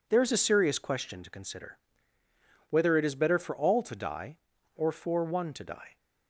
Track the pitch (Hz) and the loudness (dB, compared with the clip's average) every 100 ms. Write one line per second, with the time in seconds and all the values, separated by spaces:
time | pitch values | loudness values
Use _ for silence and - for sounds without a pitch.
0 | _ 226 254 247 - 208 170 - - 131 | _ 2 2 2 2 4 2 0 -4 -6
1 | - 92 87 95 95 92 - - _ _ | -6 -12 -14 -14 -12 -12 -14 -18 _ _
2 | _ _ _ _ _ _ _ 156 170 160 | _ _ _ _ _ _ _ 4 6 4
3 | 151 135 156 175 - 135 151 233 - 101 | 2 2 2 2 0 0 2 2 -2 -6
4 | 87 76 101 160 _ _ _ - 160 156 | -6 -6 -10 -14 _ _ _ -2 -2 -2
5 | 170 170 165 180 170 - 85 - - _ | -2 -2 0 -2 -4 -8 -10 -12 -14 _
6 | _ _ | _ _